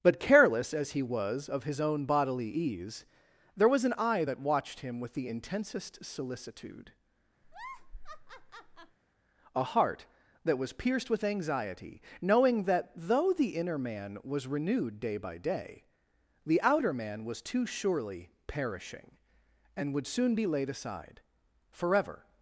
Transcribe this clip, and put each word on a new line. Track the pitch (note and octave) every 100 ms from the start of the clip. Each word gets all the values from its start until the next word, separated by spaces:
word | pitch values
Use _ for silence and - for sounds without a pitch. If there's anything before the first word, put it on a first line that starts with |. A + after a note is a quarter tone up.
But | F3+ -
careless | - C#4+ A3+ A#2 B2+
as | D3+ C#3
he | C#3+
was | B2 A#2+ G2+ B2+ C#3
of | C#3
his | D3+ C#3
own | D3+ D3+
bodily | C#3 D3 C3+ B2+ A2
ease, | D3+ E3 F2+ F#2+ - - _ _ _ _
there | - A3
was | C4+
an | B3 A3+
eye | A3+ G#3+
that | D3 C3+
watched | C#3 D3 - -
him | C3 A#2+
with | B2
the | - B2
intensest | A2+ - G3+ G#3 - - -
solicitude; | - - C3 B2 - - G#2+ - - _ _ _ _ _ - E5+ B5 C6+ - - D5 D5+ - B4+ - A4+ - - E4 _ _ _ _ _ _
a | -
heart | C3 G#3 C3+ - - _ _ _
that | E3 C3
was | C3
pierced | - B3 B3+ -
with | A3
anxiety, | G#3 G#3 D#3 C3+ G#2 F2+ F#2 - - -
knowing | F3+ A3+ C4 A#3
that | F#3 F3+ - -
though | E3 B3 F#4
"the | F4+ A#3
inner | D#3 F3+ D3+
man | B2 G#2 G2+ G2+
was | C3+ C#3+ C3
renewed | D3 D#3+ B3 B2+ G#2
day | A#2 G#2
by | G2 E2+
day," | D3 E3+ E2+ - _ _ _ _ _ _
the | D3+ D#3+
outer | B3 D4+ A#3+
man | B2+ G#2+ G#2+
was | A2 A#2
too | - B3
surely | A#3+ - G3+ E3 G#2+ F2+ F2 _ -
"perishing," | D3 B2+ F#2 - - - _ _ _ _ _ _ -
and | C#3+
would | C#3+ C3
soon | - B3
be | A3 G#3+
laid | D3 C3+
aside, | C3 A#2 G#2 - - _ _ _ _ _
forever. | - F3 G3 E3+ D2+ _ _